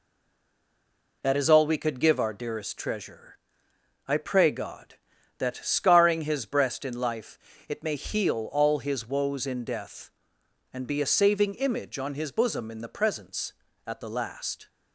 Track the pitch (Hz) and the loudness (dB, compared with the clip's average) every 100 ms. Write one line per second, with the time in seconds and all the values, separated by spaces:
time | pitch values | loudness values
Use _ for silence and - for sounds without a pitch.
0 | _ _ _ _ _ _ _ _ _ _ | _ _ _ _ _ _ _ _ _ _
1 | _ _ 131 139 139 156 156 156 156 131 | _ _ 0 0 6 6 6 0 -2 2
2 | 160 127 110 104 120 113 104 - 135 107 | 2 4 0 -2 -6 -6 -8 -8 -6 -6
3 | 101 87 - - _ _ _ _ _ _ | -8 -18 -20 -20 _ _ _ _ _ _
4 | - 151 - 196 165 120 98 - - - | -2 -2 2 4 4 2 -8 -10 -20 -20
5 | _ _ _ _ 127 - - - 190 175 | _ _ _ _ -4 -2 -4 0 6 8
6 | 170 165 151 147 107 143 131 - 131 120 | 6 2 -2 -4 0 0 0 -2 -8 -4
7 | 123 117 - - _ - - 147 160 151 | -4 -4 -12 -20 _ -20 -8 -6 -4 -4
8 | - 214 185 113 110 147 151 151 135 135 | -2 0 2 0 -2 2 4 2 -2 -4
9 | 107 139 143 139 139 127 120 113 101 - | -2 -2 0 -2 -4 -4 -4 -6 -8 -16
10 | - _ _ _ _ _ _ 131 127 143 | -20 _ _ _ _ _ _ -10 -4 -2
11 | 135 - 202 202 202 202 269 151 98 - | 0 4 4 4 0 0 -2 -2 -6 -6
12 | 139 139 151 - 240 147 110 113 113 - | -6 -4 -4 0 0 0 -6 -8 -10 -2
13 | 208 135 90 - - _ _ _ - 113 | -2 -2 -10 -10 -10 _ _ _ -10 -8
14 | 113 117 110 - - - - _ _ | -6 -4 -4 -6 -10 -10 -16 _ _